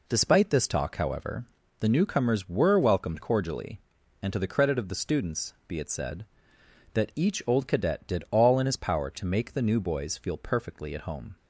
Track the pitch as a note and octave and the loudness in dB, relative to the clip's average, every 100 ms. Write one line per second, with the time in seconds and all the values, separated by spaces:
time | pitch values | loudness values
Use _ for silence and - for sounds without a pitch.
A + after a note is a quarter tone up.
0 | _ A#2 - F#3 G3+ C3+ - D#2 C#2+ - | _ -2 4 4 6 2 2 0 -2 -2
1 | D2+ C#2 - - B2 _ _ _ A2 C3 | -4 -2 -6 -8 -10 _ _ _ 2 2
2 | G3+ - A#2+ A2 F#2 F2+ F3 G3+ B2+ G2 | 2 2 0 0 -2 0 4 4 4 4
3 | E2+ D#2+ - A2+ E2 C2+ - - _ _ | 0 -6 0 0 0 -6 -8 -14 _ _
4 | _ _ G2 F#2+ F#2 - C#3 B2+ F#2+ F#2+ | _ _ -4 -2 -2 2 2 2 -2 -8
5 | - D3+ F2 D#2 - _ - E2 C#2+ - | -2 0 0 -6 -10 _ -8 -6 -6 -6
6 | C2 E2 A2 _ _ _ _ _ - A2 | -6 -6 -12 _ _ _ _ _ -4 -2
7 | G#2+ - F#3+ - - B2+ C3 - F2+ D2+ | -2 0 -2 0 0 0 2 0 0 -4
8 | - F2 - G#2+ B2 C3 C3 C3 - D#2+ | -4 -6 0 4 6 4 0 -2 -2 -2
9 | C#2+ - F#2+ G2 A#2 C#3 A2+ A2+ F2+ D2+ | -2 -6 -2 -2 -2 -2 2 2 0 -4
10 | D2+ - F#2 D#2 - A#2+ - - D2+ D2+ | -4 -6 -6 -6 -2 -2 -4 -10 -8 -6
11 | - D2 A#1+ - | -6 -8 -10 -16